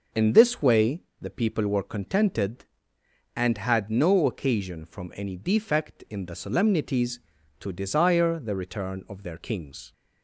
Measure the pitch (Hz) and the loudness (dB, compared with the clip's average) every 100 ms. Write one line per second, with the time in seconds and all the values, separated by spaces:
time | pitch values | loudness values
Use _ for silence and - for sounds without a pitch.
0 | _ 110 110 151 240 - 131 113 110 160 | _ 0 6 8 6 4 4 4 4 0
1 | _ _ 95 - 113 - 104 101 - 104 | _ _ -12 -2 -2 0 0 0 -2 -8
2 | 98 196 214 - 101 120 - _ _ _ | -2 0 0 0 -2 -4 -20 _ _ _
3 | _ _ _ - 120 113 107 113 104 110 | _ _ _ -2 0 0 0 0 0 0
4 | 160 196 143 - 139 113 92 82 78 - | 2 4 2 0 0 0 -2 -8 -10 -10
5 | 90 - 101 92 135 208 - 156 - _ | -10 -6 -6 -4 0 -2 0 -4 -4 _
6 | - 101 87 82 98 127 220 180 - 127 | -10 -8 -8 -8 -4 0 2 0 0 -2
7 | 120 - _ _ _ _ 101 90 95 147 | -2 -6 _ _ _ _ -10 -6 -2 0
8 | 180 170 170 165 113 98 90 107 95 95 | 2 2 0 -2 -4 -4 -4 -6 -6 -6
9 | - 98 92 80 - 101 71 - - _ | -8 -10 -10 -10 -6 -6 -6 -14 -20 _
10 | _ _ | _ _